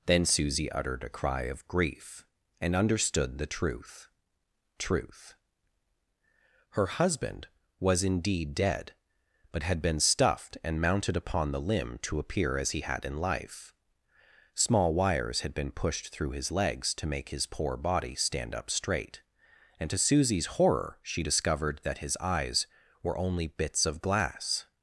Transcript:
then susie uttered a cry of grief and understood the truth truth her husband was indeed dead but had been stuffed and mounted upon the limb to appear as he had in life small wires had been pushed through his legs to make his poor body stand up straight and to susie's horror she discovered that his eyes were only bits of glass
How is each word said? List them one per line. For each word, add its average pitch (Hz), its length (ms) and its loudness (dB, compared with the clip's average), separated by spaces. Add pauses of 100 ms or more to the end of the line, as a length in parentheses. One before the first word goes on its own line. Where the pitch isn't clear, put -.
then 87 180 6
susie 73 460 0
uttered 64 320 -4
a 58 60 -8
cry 65 340 -2
of 65 240 -6
grief - 580 -2 (340)
and 87 160 2
understood 90 640 2
the 78 80 -2
truth - 640 -6 (720)
truth - 560 -2 (1300)
her 101 180 2
husband 127 600 -2 (320)
was 92 240 4
indeed 90 520 0
dead - 400 0 (560)
but 82 100 -2
had 85 180 0
been 80 200 2
stuffed - 640 4
and 80 180 0
mounted 92 340 2
upon 78 360 0
the 69 100 -2
limb 71 400 -2
to - 160 -2
appear 71 400 0
as 69 140 -2
he 78 100 -2
had - 240 -4
in 69 120 -4
life 80 580 -4 (800)
small 90 400 4
wires 82 460 2
had 73 120 -6
been 71 180 -2
pushed - 380 -4
through 73 220 -4
his 69 200 -4
legs 80 440 -2
to - 100 -6
make 71 240 -4
his 71 160 -4
poor 69 320 -4
body 80 380 -2
stand 60 400 -2
up - 160 -8
straight - 500 -2 (580)
and - 120 -4
to 98 80 0
susie's 120 580 2
horror 101 460 2
she - 200 -4
discovered 76 640 0
that 71 140 -4
his 73 240 -4
eyes 76 460 -2 (360)
were 87 140 -2
only 87 300 0
bits 78 380 -2
of 76 160 -2
glass - 680 -2 (160)